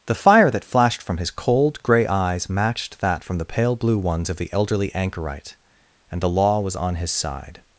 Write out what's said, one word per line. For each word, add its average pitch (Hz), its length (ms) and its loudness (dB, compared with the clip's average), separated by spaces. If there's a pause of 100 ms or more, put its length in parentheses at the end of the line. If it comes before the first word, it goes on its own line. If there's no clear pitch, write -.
The 120 80 0
fire 202 340 6
that 113 160 -2
flashed 120 360 2
from 90 160 -4
his 85 120 -4
cold 139 540 0
gray 117 240 4
eyes 90 420 -2
matched 101 520 -4
that 90 220 -2
from 90 140 -6
the 82 100 -4
pale 120 300 0
blue 113 220 0
ones 85 320 -2
of 85 80 -6
the 87 120 -6
elderly 101 440 -2
anchorite. 82 640 -6 (540)
And 87 120 -6
the 90 80 0
law 101 320 2
was 95 120 -4
on 90 220 -4
his 85 160 -6
side. 71 500 -8 (160)